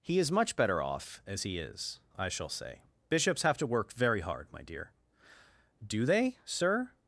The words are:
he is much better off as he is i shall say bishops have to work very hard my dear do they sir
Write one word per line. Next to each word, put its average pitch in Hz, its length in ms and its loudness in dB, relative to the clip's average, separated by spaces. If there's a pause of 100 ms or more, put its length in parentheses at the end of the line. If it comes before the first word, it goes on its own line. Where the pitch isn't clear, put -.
he 175 180 2
is 156 120 2
much 220 240 2
better 98 260 4
off 69 440 -4
as 98 180 -6
he 92 160 -2
is - 400 -8 (180)
i 95 120 -2
shall 85 200 -6
say - 340 -10 (260)
bishops 165 340 2
have 156 140 4
to 151 100 -2
work 113 260 0
very 117 280 2
hard 80 320 -6
my 76 100 -14
dear - 300 -10 (920)
do 110 200 0
they 226 400 2
sir 214 460 0 (160)